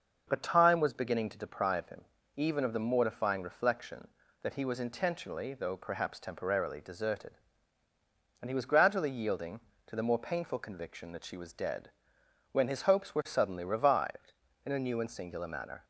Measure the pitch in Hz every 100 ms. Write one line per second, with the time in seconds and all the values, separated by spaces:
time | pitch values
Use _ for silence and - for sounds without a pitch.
0 | _ _ _ 139 - 170 170 170 151 -
1 | 120 117 107 101 104 - 98 90 - -
2 | - _ _ - 156 147 127 110 113 123
3 | 113 - 104 98 87 - 120 117 - -
4 | - _ _ _ 107 139 131 123 120 -
5 | 180 170 - 80 113 135 92 92 - 101
6 | 92 - - 85 92 98 82 76 90 90
7 | 110 104 - - _ _ _ _ _ _
8 | _ _ _ _ 123 131 123 147 190 202
9 | 151 127 107 90 85 110 _ _ - 110
10 | 113 117 - 170 170 127 - 90 82 -
11 | 85 85 - 90 85 - 90 52 50 _
12 | _ _ _ _ _ 135 127 135 - 196
13 | - 151 - - 101 90 90 110 143 117
14 | 71 - _ _ _ _ - 139 127 117
15 | 113 - 90 85 85 76 53 64